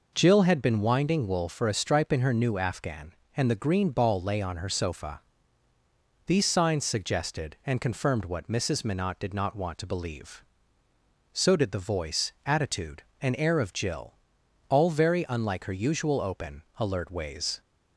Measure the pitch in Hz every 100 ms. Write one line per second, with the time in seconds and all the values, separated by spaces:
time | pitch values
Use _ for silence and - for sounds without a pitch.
0 | _ - 165 208 180 165 123 110 104 127
1 | 147 160 104 92 85 - 117 101 - 151
2 | 156 135 131 113 120 95 92 - 90 78
3 | 76 _ _ - 127 104 143 190 190 131
4 | 117 95 92 104 92 87 95 - 98 82
5 | 76 76 _ _ _ _ _ _ _ _
6 | _ _ - 185 - - 165 156 - 113
7 | - 95 - - 78 - - 127 123 107
8 | 147 123 87 87 - 113 - 147 113 92
9 | 92 90 101 101 98 104 90 82 90 95
10 | 87 76 - - _ _ _ _ _ _
11 | _ _ _ - - 185 120 104 90 98
12 | 80 - - _ 139 151 139 - 80 69
13 | _ _ 131 127 156 165 104 - 98 76
14 | 57 _ _ _ _ _ _ 135 175 151
15 | 160 175 160 120 110 92 - 95 123 160
16 | 156 135 95 90 80 71 _ - 107 92
17 | 82 87 76 69 - - _ _ _